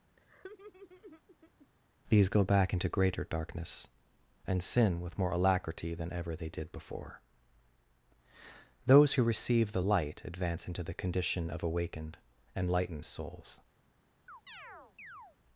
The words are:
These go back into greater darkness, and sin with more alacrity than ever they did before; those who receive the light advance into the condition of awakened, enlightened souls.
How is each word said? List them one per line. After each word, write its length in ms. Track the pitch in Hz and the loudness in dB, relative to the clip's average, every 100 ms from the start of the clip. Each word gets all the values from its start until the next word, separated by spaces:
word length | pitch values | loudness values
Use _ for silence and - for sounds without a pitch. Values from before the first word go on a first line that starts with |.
| _ _ _ - 381 403 415 370 392 370 392 311 _ 320 - _ - _ _ _ - | _ _ _ -20 -20 -18 -20 -20 -20 -20 -20 -20 _ -20 -20 _ -20 _ _ _ 2
These 200 | 107 95 | 4 4
go 160 | 104 | 2
back 280 | 95 101 92 | 4 4 2
into 160 | 90 87 | 0 -2
greater 360 | - 95 - | 2 0 0
darkness, 640 | - 80 80 82 82 - - _ _ _ _ _ - | -4 -4 -4 -6 -6 -6 -8 _ _ _ _ _ -2
and 160 | 92 | 0
sin 380 | - 127 107 87 | 2 4 4 2
with 180 | 87 - | -4 -2
more 140 | 92 | 0
alacrity 600 | 87 92 92 - - 82 | 4 4 2 -2 -6 -6
than 180 | 82 85 | -4 -4
ever 240 | 87 85 80 | -4 -4 -4
they 120 | 80 | -4
did 220 | 80 78 | -6 -8
before; 500 | 78 - - - - _ _ _ _ _ _ _ _ _ _ _ - - - - _ 123 | -10 -10 -10 -10 -14 _ _ _ _ _ _ _ _ _ _ _ -20 -20 -20 -20 _ 8
those 280 | 139 147 | 8 8
who 100 | - | 4
receive 480 | 117 110 - 117 107 | 2 2 2 2 2
the 100 | 95 | 2
light 420 | 92 101 73 - | 2 2 0 -6
advance 420 | 85 87 87 85 - | -10 -4 -2 -2 -6
into 160 | 87 | -6
the 120 | 85 | -6
condition 540 | - 95 90 87 - 82 | -4 -2 -2 -2 -2 -4
of 140 | 85 | -2
awakened, 560 | 85 85 85 80 78 - _ _ _ - | -2 -2 -2 -6 -8 -12 _ _ _ -4
enlightened 480 | 90 90 92 76 | 0 0 0 -4
souls. 580 | - - 78 82 - - _ _ _ _ _ _ 1077 1077 960 807 554 359 523 - - 1077 807 _ _ | -6 -6 -6 -10 -14 -18 _ _ _ _ _ _ -20 -20 -18 -18 -18 -18 -20 -20 -18 -18 -20 _ _